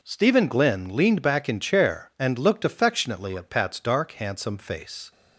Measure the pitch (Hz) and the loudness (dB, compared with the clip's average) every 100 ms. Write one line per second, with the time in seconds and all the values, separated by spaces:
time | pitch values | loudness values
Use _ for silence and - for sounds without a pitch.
0 | - - 226 254 180 117 143 95 92 107 | -14 2 4 4 2 2 2 2 -4 0
1 | 208 202 143 143 139 107 - 196 131 80 | 2 2 0 0 -2 -4 2 4 4 0
2 | - - 131 120 160 214 135 - 233 226 | -12 -4 -2 2 0 2 -4 0 0 0
3 | - 95 95 92 - 120 95 - - 131 | -6 -6 -6 -8 -4 -2 -2 -4 -2 -2
4 | 156 - 104 95 - 101 - 80 - - | -2 -8 -8 -6 -8 -8 -8 -10 -10 -18
5 | - _ _ | -18 _ _